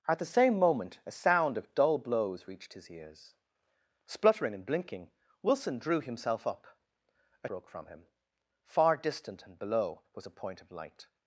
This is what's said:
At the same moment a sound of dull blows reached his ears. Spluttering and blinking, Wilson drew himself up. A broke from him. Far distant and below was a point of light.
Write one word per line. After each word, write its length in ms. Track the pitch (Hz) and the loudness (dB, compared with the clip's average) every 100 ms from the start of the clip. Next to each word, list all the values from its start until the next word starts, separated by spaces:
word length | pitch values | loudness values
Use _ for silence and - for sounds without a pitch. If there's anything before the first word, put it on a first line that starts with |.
| - | 0
At 100 | 160 | -2
the 80 | |
same 320 | 165 - 254 202 | 2 4 6 6
moment 420 | 180 135 90 - | 4 4 -4 -10
a 60 | - | -14
sound 460 | - 185 175 156 107 | 0 4 4 2 -2
of 160 | - | -4
dull 220 | - 147 143 | 2 4 4
blows 500 | 117 117 101 92 - | 0 0 0 -4 -10
reached 260 | 95 - | -16 -16
his 160 | 98 - | -18 -16
ears. 460 | 82 78 76 - _ _ _ _ _ _ _ - | -16 -16 -18 -20 _ _ _ _ _ _ _ -18
Spluttering 460 | - - - 127 | 2 4 4 -4
and 120 | 101 | -6
blinking, 440 | 95 156 180 95 85 _ _ _ | -4 -4 -4 -12 -14 _ _ _
Wilson 340 | 196 269 185 123 | -2 -2 -2 -6
drew 240 | 151 165 | -2 -2
himself 460 | 127 113 123 113 - | -2 -6 -4 -2 -4
up. 200 | 98 - _ _ _ _ _ _ _ | -6 -14 _ _ _ _ _ _ _
A 60 | 117 | -12
broke 220 | 92 - | -12 -12
from 180 | 87 80 | -16 -14
him. 160 | 82 87 _ _ _ _ _ | -20 _ _ _ _ _ _
Far 320 | _ - 160 151 | _ 4 4 4
distant 480 | 156 139 - 95 | -2 -4 -12 -14
and 140 | - 90 | -18 -10
below 440 | 101 113 92 80 _ | -2 0 0 -4 _
was 120 | - 90 | -16 -16
a 140 | - | -12
point 220 | 101 90 | -12 -12
of 100 | 85 | -16
light. 340 | 87 78 - - _ | -14 -14 -18 -20 _